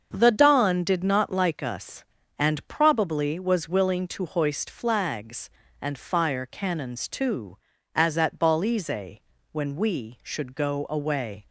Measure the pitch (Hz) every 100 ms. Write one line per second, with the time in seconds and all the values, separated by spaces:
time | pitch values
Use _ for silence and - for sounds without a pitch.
0 | _ 190 233 214 285 277 202 180 175 185
1 | 190 202 - 185 180 - 131 101 - -
2 | _ _ _ - 147 151 _ - 302 233
3 | 180 151 147 170 185 180 160 185 185 180
4 | 185 - 180 175 151 147 - - 240 214
5 | 175 113 110 110 - _ _ _ 147 143
6 | - 175 160 131 127 - 190 165 123 123
7 | - - 262 165 101 90 _ _ _ -
8 | 165 151 160 - 165 160 214 233 165 113
9 | 92 107 _ _ _ 156 143 139 220 165
10 | 110 120 - - 131 131 143 143 - 151
11 | 147 143 117 101 _